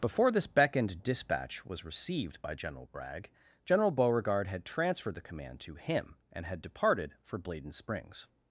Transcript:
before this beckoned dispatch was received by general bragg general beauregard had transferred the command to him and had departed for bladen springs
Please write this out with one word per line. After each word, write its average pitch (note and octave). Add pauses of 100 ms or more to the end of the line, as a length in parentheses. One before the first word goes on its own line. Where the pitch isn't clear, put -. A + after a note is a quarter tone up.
before A3
this G#3+
beckoned A#2+
dispatch D#2+
was E2+
received G2
by D#2
general C2+
bragg C#2+ (360)
general G3+
beauregard A#2+
had F#2+
transferred E3+
the D#2+
command -
to D#2+
him - (180)
and F2
had F2+
departed E2+
for -
bladen F2
springs - (240)